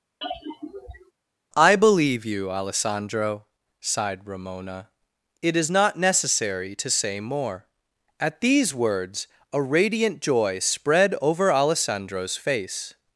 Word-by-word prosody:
"I 205 - +8
believe 155 - +4
you, 100 -3 -5
Alessandro," 105 +2 -3 0.4
sighed 100 -2 -3
Ramona. 95 0 -12 0.5
"It 170 0 0
is 165 -1 +2
not 195 +2 +2
necessary 130 - +1
to 130 +6 -6
say 100 -4 +1
more." 115 -5 -7 0.5
At 155 +1 -4
these 255 - +3
words 100 -5 -3 0.2
a 140 +1 0
radiant 200 - +1
joy 95 -5 0
spread 175 - +3
over 185 +4 +2
Alessandro's 100 - -1
face. - - -4
115 Hz, 105 wpm, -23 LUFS, -, 0.5 s, I